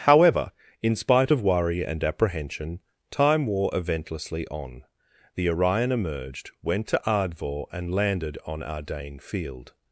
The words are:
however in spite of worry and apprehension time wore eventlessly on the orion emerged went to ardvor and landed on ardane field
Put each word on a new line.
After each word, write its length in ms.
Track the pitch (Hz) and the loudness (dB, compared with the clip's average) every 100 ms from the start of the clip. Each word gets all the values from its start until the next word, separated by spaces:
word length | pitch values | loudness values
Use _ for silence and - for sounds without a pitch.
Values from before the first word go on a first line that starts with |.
however 460 | - 151 175 87 - _ - _ | 8 8 8 4 -4 _ -20 _
in 140 | 113 | -2
spite 360 | 110 - 127 131 | 0 4 4 4
of 140 | 139 | 2
worry 420 | 101 90 85 87 | 4 2 2 -2
and 180 | - 80 | -4 -2
apprehension 760 | 78 - 107 80 73 - 78 87 _ _ _ | -2 2 0 0 -8 -8 -8 -10 _ _ _
time 360 | - 143 156 127 | 0 2 2 0
wore 220 | 98 98 | 0 0
eventlessly 720 | 92 85 82 80 80 - 82 - | 0 -2 -4 -4 -10 -6 -8 -6
on 360 | 76 67 62 - _ _ _ _ | -8 -10 -14 -20 _ _ _ _
the 160 | - 87 | -2 0
orion 420 | 82 90 101 127 | 2 2 2 0
emerged 600 | 123 90 69 65 65 - _ | 0 -2 -4 -8 -12 -16 _
went 240 | 82 95 110 | -2 -2 0
to 140 | - - | -2 0
ardvor 600 | 104 92 80 71 71 - | 0 0 -4 -6 -6 -6
and 220 | 90 87 | -6 -2
landed 440 | 92 101 92 80 73 - | 0 0 -2 -4 -8 -8
on 160 | 78 | -8
ardane 580 | - 76 76 76 71 69 | -6 -8 -6 -8 -8 -12
field 540 | - 101 76 64 64 _ _ | -8 -6 -6 -10 -16 _ _